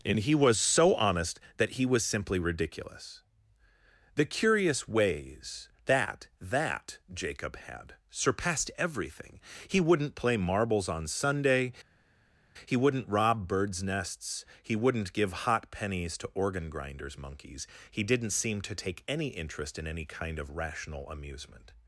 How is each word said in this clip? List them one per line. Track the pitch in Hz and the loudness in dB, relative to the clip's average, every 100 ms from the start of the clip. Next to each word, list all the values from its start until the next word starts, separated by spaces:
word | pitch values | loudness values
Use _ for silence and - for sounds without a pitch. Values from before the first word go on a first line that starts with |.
And | - 107 | 2 0
he | 107 | 4
was | 151 139 113 | 6 6 6
so | - - 170 | 4 6 6
honest | - 104 87 82 - - - | 6 4 2 -2 -6 -16 -2
that | 107 | -2
he | 123 | 2
was | 127 123 | 2 4
simply | - 107 98 95 | 2 -2 0 0
ridiculous. | 85 85 82 - - - - - _ _ _ _ _ _ _ _ _ | 0 -2 -4 -6 -12 -14 -18 -20 _ _ _ _ _ _ _ _ _
The | - | 0
curious | 147 - 220 220 180 131 - | 0 2 4 4 4 0 0
ways | 110 104 76 65 65 - - - _ | 4 4 2 -6 -14 -14 -14 -16 _
that | - 131 104 - - _ | 0 2 2 -6 -16 _
that | 92 131 151 64 - - - | -4 -2 0 -4 -8 -18 -14
Jacob | 90 82 71 69 | -8 -6 -6 -10
had, | - - 62 - - _ | -10 -14 -16 -16 -20 _
surpassed | - - 110 175 156 - - | 0 0 2 0 -2 -4 -2
everything. | 170 135 73 - - - - - - | -2 -2 -6 -10 -18 -20 -18 -18 0
He | - | 2
wouldn't | 160 170 143 | 6 4 4
play | - 120 117 | 0 0 2
marbles | 90 95 117 107 95 | 2 2 4 2 2
on | 80 80 | -4 -4
Sunday, | - 139 143 139 127 127 - - _ _ _ _ _ _ - | -2 0 2 4 4 0 -6 -20 _ _ _ _ _ _ -20
he | - 127 | -2 4
wouldn't | 139 135 95 | 4 2 0
rob | 101 110 113 87 | 4 4 2 0
birds' | 95 101 92 | 0 0 -2
nests, | 98 98 92 - - - - - | -2 -2 -4 -10 -10 -10 -12 -20
he | - 110 | -4 2
wouldn't | 127 123 95 | 2 2 -2
give | - 101 82 | 0 0 0
hot | - 113 - | 0 0 -2
pennies | - 104 92 85 - | -6 -4 -2 -4 -6
to | - | -8
organ | 95 98 92 80 | -2 -2 -2 -6
grinders' | 76 69 69 69 71 | -8 -10 -10 -12 -12
monkeys; | 69 67 65 65 - - - | -14 -14 -16 -14 -14 -16 -10
he | - | -6
didn't | 104 123 113 | 0 0 0
seem | - 117 104 | -2 -2 -4
to | - | -6
take | 104 98 87 - | -6 -8 -8 -8
any | 147 147 | -6 -6
interest | 90 78 - 73 - | -6 -8 -8 -8 -8
in | 80 | -8
any | 82 | -8
kind | 76 - 82 78 | -10 -8 -8 -6
of | 73 | -8
rational | 78 80 - - 73 69 | -8 -8 -8 -10 -12 -10
amusement. | 73 71 67 - 58 - - | -12 -12 -12 -16 -20 -20 -20